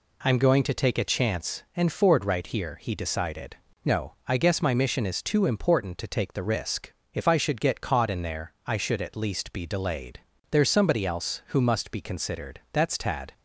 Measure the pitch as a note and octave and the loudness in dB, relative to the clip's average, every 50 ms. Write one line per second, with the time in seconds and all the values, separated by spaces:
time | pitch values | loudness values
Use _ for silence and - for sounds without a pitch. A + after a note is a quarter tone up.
0 | _ _ _ _ - C3+ C3 A#2+ C3 C3 C3+ C#3 B2+ - C3 - - B2+ - - | _ _ _ _ 0 2 2 6 6 6 6 6 4 0 -2 2 0 2 2 0
1 | G2+ - - - C3 A2+ F#2 E2+ - - - - - _ _ F3+ F3 E3 - - | -2 -2 0 0 2 2 2 -2 -4 -6 -10 -10 -14 _ _ 0 0 0 2 4
2 | G#3 F#3+ E3 A#2+ G2+ G2+ F#2 F2+ F2+ - - G#2+ F2+ D#2 D2+ - - - G#2+ - | 6 6 6 6 4 2 0 0 -2 -4 -4 -4 -4 -4 -8 -8 -6 -6 -4 -4
3 | G2 - - G#2 F2+ E2 D#2 - B1 - - _ _ _ _ _ _ D3+ A2+ E2 | -4 -4 -2 -2 -2 -2 -4 -8 -12 -14 -16 _ _ _ _ _ _ 0 0 0
4 | C#2 - _ _ _ - C3 B2+ C#3+ F3 E3 - E3+ C#3 B2 B2 C3+ C3+ - C#3 | 0 -6 _ _ _ -2 0 2 4 2 2 2 0 2 2 2 0 0 0 -2
5 | A2 F#2+ F2 - - - - G#3+ G3+ D3 A2+ - - - F3 C3+ G2 F#2+ F2 - | -2 -2 -4 -4 -4 0 2 2 2 2 0 0 2 2 2 2 2 -4 -8 -8
6 | - - - B2 G2+ - _ - F2+ G#2 G#2+ - - - - - - - _ _ | -8 -4 -2 -2 -2 -2 _ -6 -2 -2 -2 -2 -2 -6 -8 -8 -10 -14 _ _
7 | _ _ _ - - E3+ E3 D3+ - - C3+ A2+ - C#3 A#2+ - - - C3+ B2 | _ _ _ 0 2 2 2 2 2 -2 -2 0 0 0 0 0 -2 2 2 2
8 | A2+ G#2+ F#2+ F2+ E2+ E2 D#2+ D#2 D#2+ - _ _ _ - A#2 G#2 - - A#2+ F#2+ | 2 2 0 -2 -2 -4 -6 -6 -8 -12 _ _ _ -4 -4 -4 -2 -2 -2 -2
9 | F#2 - - A2 A2 G#2 F#2 - - - - G2 F2 D#2+ - F#2+ F#2+ F#2 E2 C#2 | -4 -6 -4 -4 -4 -4 -4 -6 -8 -6 -8 -8 -6 -4 -4 -4 -2 -2 -4 -4
10 | B1+ B1 - - _ _ _ _ _ _ - D3 C#3+ - - G#3 G3+ E3 D3 A2+ | -8 -12 -18 -20 _ _ _ _ _ _ 4 4 4 6 4 4 4 4 2 0
11 | F#2+ F2+ E2+ E2+ - - - - _ - - C#3 B2 A#2+ A#2 - - - - G2+ | 0 -2 -2 -2 -4 -6 -10 -10 _ -2 0 2 4 4 2 0 -2 -6 -8 -8
12 | - - F#2 F2 - - F2+ D#2 C#2+ C#2 C#2 - _ _ - D#3 D#3+ - - - | -6 -6 -6 -6 -4 -6 -6 -6 -8 -12 -14 -16 _ _ 0 0 0 0 -2 -4
13 | - G#2 D#2+ C2+ C2+ C2 - _ | -2 -4 -4 -4 -8 -12 -14 _